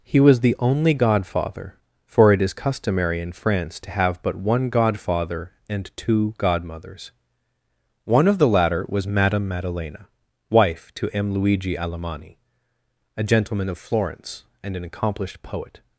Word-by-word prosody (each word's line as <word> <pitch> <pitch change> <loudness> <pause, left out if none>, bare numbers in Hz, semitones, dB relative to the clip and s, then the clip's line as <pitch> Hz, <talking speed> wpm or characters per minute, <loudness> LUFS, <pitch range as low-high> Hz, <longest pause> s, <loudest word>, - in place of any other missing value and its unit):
He 140 - +3
was 140 -2 +8
the 120 -1 +3
only 145 +6 +3
godfather; 110 -8 -1 0.3
for 105 -2 +7
it 100 - +1
is 95 0 0
customary 95 -11 -2
in 85 +1 -8
France 90 -3 -3
to 95 - -15
have 90 -2 -1
but - - -3
one 120 +6 0
godfather 90 -7 -1 0.2
and 100 -3 -7
two 110 -1 0
godmothers. 85 -3 -4 0.9
One 125 +9 +4
of 200 0 +4
the 150 -4 +5
latter 85 -5 +2
was 100 -1 -3
Madame 100 0 +1
Maddalena, 90 -4 -7 0.4
wife 100 -7 +3
to - - -4
M. 100 0 -3
Luigi 95 -2 0
Alamanni, 85 -2 -8 0.8
a 110 - -3
gentleman 105 -3 +1
of 90 - -6
Florence - - -5 0.2
and 95 -2 -6
an 90 - -7
accomplished 100 +2 -5
poet. - - -10
100 Hz, 145 wpm, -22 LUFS, 90-110 Hz, 0.9 s, was